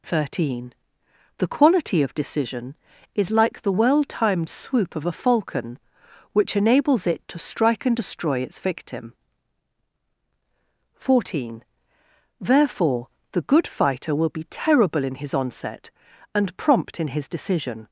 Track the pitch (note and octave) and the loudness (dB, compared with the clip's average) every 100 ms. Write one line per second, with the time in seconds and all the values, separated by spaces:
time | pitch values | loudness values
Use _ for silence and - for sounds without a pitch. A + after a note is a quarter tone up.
0 | - D#3+ D3 - D3+ B2 B2 _ _ _ | -2 -2 -2 -2 -2 -2 -8 _ _ _
1 | _ _ _ _ F3 - D#4 F4+ - E3+ | _ _ _ _ -4 4 6 6 2 0
2 | C#3 - D3 D3+ B2+ B2 B2 - _ _ | 0 -2 -4 -4 -4 -6 -10 -14 _ _
3 | _ - F#3+ A3 A3+ - G3+ F#3 A#3 D4 | _ -4 0 2 2 0 -2 2 2 2
4 | C#4+ - A3 F3+ E3 - - B3+ F3 D#3+ | 0 0 0 0 -2 -8 -2 -2 0 -2
5 | D#3+ - B3+ A#3+ - C3 A#2 B2 _ _ | -6 -2 0 0 0 -4 -4 -8 _ _
6 | _ - _ G#3 - G#3 G#3 C4 C#4 B3 | _ -20 _ 0 2 2 4 4 4 0
7 | F3+ - - E3+ - - A3+ A3+ B3+ A#3 | 0 -4 -6 -8 -6 2 2 2 0 0
8 | - - E3 B2+ B2+ - F#3+ F3+ - A#2+ | -2 -4 -2 -2 -4 -4 -6 -6 -10 -10
9 | A#2 _ _ _ _ _ _ _ _ _ | -12 _ _ _ _ _ _ _ _ _
10 | _ _ _ _ _ _ _ _ _ _ | _ _ _ _ _ _ _ _ _ _
11 | - C4 - D3+ A#2+ A2+ _ _ _ _ | 2 2 2 -6 -6 -10 _ _ _ _
12 | _ _ _ _ F#3+ C4+ D4 - E3 B2 | _ _ _ _ 2 4 4 2 0 0
13 | B2 _ _ - - D4+ - - C#3+ B2 | -6 _ _ -6 2 2 2 0 0 0
14 | - D3+ D#3+ D#3 E3 - - D4 F3+ D3+ | -4 0 -2 -4 -10 -6 2 4 4 2
15 | C3+ C3 C#3+ C#3+ B2+ - A#2+ A2+ - _ | -2 -6 -4 -2 -2 -6 -10 -10 -18 _
16 | _ _ - G#3 G3 - - A3+ - - | _ _ -4 -2 -2 -2 2 2 0 -6
17 | D#3 C#3+ - E3+ - F3 - A2+ G#2+ | -4 -4 -4 -6 -2 -2 -2 -10 -12